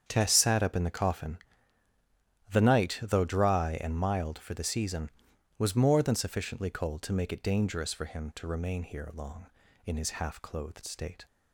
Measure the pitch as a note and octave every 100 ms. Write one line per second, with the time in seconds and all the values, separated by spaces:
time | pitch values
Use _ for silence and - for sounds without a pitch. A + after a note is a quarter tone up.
0 | _ A#2 G#2 - A#2 A2 G2 F#2 F2 -
1 | F#2+ - D#2 E2 - _ _ _ _ _
2 | _ _ _ _ - G#2 A2+ B2+ F2+ -
3 | A2 G2+ F2 F#2+ G2+ F#2+ D#2+ D#2+ D#2+ D#2+
4 | F#2+ G2 D#2+ D#2 - F2 E2+ A#2 G#2 F2
5 | D2+ _ _ _ _ _ G#2+ A2 C3+ D3+
6 | C#3+ A2+ - - - - F#2 - E2 D#2
7 | - F#2+ F2 E2+ - G2+ G2+ E2+ D2+ -
8 | D#2 E2 D#2 - E2 E2 F2+ F2+ E2+ D2
9 | D2 D#2 C#2+ E2+ F2 _ _ _ - D#2
10 | D#2 - D#2+ - - D#2+ D2+ - - -
11 | D#2+ - - _ _